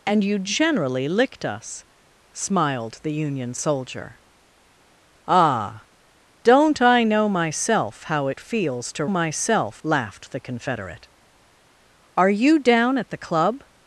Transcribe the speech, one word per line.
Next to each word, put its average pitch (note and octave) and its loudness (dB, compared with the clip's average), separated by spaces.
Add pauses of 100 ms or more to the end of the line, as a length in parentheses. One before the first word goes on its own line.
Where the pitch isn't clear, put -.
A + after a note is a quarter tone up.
"And G#3 2
you G3+ -2
generally F#3 0
licked G3+ -2
us," - -10 (480)
smiled C#3 -2
the D3+ -4
Union C#3 -6
soldier. B2+ -6 (1040)
"Ah! B2+ 2 (580)
don't C#4+ 6
I B3 6
know G#3+ 2
myself E3 -2
how D3 -2
it C3+ -4
feels C#3+ -4
to D#3 -4
myself!" E3 -2
laughed C#3+ -4
the C3+ -8
Confederate. A2+ -10 (1080)
"Are F#3 4
you C4+ 4
down B3 2
at A3 -6
the D#3 -8
club?" F#3 -2 (240)